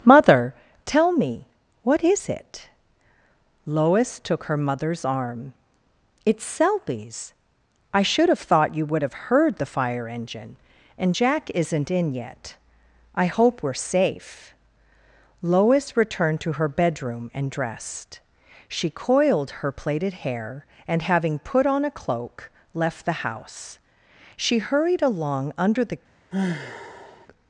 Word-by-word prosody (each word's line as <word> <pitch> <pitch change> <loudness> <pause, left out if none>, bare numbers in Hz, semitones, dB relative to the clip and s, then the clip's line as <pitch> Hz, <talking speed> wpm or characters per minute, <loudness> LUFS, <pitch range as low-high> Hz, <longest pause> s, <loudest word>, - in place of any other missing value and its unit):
"Mother, 150 - +9 0.3
tell 320 +5 +4
me 150 - -1 0.4
what 295 +8 +3
is 385 +5 +3
it?" - - -9 1.0
Lois 165 +10 +2
took 170 -3 -3
her 150 - -1
mother's 145 +4 -2
arm. 130 -1 -4 0.7
"It's 220 +2 +1
Selby's. 230 - -2 0.6
I 200 - +4
should 315 - +4
have 310 - +3
thought 155 -3 +3
you 155 0 -1
would 155 0 -1
have 140 -4 -5
heard 275 0 +4
the 140 - -3
fire 120 -4 -3
engine, 115 0 -11 0.4
and 180 -1 +1
Jack 270 - +1
isn't 160 -3 -2
in 175 -5 0
yet. 125 0 -11 0.6
I 180 - +3
hope 235 +2 +3
we're 135 -3 -2
safe!" 185 +8 -2 0.9
Lois 215 +12 +3
returned 175 -8 +1
to 160 - -3
her 155 +1 0
bedroom 140 -8 -2
and 135 0 -4
dressed. 130 -5 -8 0.5
She 170 - -3
coiled 250 - +1
her 140 -2 -2
plaited 160 +8 -3
hair, 130 -4 -7 0.2
and 165 0 -1
having 165 -3 +1
put 260 - +1
on 280 +1 +2
a 295 - -1
cloak, 120 - -7 0.2
left 165 0 -3
the 170 - -3
house. - - -9 0.6
She 235 -3 +2
hurried 310 - +1
along 150 - -1
under 220 +7 +2
the 220 - -8
165 Hz, 130 wpm, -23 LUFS, -, 1.0 s, Mother